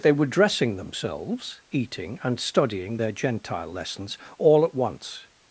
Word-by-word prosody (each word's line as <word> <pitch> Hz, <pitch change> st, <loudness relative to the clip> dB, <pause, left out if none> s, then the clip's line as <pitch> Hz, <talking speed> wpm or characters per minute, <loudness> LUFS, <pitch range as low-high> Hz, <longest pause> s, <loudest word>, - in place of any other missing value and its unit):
They -, -, +8 dB
were 150 Hz, +1 st, +3 dB
dressing 175 Hz, -, +3 dB
themselves, 220 Hz, -, -6 dB
eating 135 Hz, -7 st, -4 dB
and 125 Hz, -2 st, -1 dB
studying 110 Hz, -4 st, 0 dB
their 115 Hz, -1 st, -1 dB
Gentile 110 Hz, +2 st, -4 dB
lessons 100 Hz, +1 st, -7 dB, 0.2 s
all 155 Hz, 0 st, +7 dB
at 165 Hz, -, -2 dB
once. 125 Hz, -5 st, -4 dB
125 Hz, 140 wpm, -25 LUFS, 110-150 Hz, 0.2 s, They